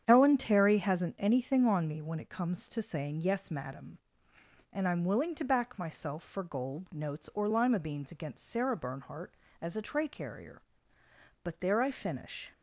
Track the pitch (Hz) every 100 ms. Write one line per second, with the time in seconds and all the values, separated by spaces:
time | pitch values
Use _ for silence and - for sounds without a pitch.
0 | - 247 277 285 - 202 202 208 202 180
1 | 170 - 208 247 - 269 247 190 160 156
2 | 151 160 - - 175 180 - - 208 151
3 | 147 151 170 190 - 147 139 135 143 165
4 | _ _ _ _ - - _ - 185 175
5 | 175 208 339 320 262 254 240 - 165 -
6 | 151 160 - - 175 135 127 143 180 151
7 | 151 143 - 208 208 220 247 220 151 147
8 | 143 160 151 - - 226 254 202 127 135
9 | - 147 - _ _ _ 170 196 214 294
10 | 311 - 131 92 85 - _ _ _ _
11 | _ _ - _ 170 - 185 214 269 -
12 | 185 143 - - - _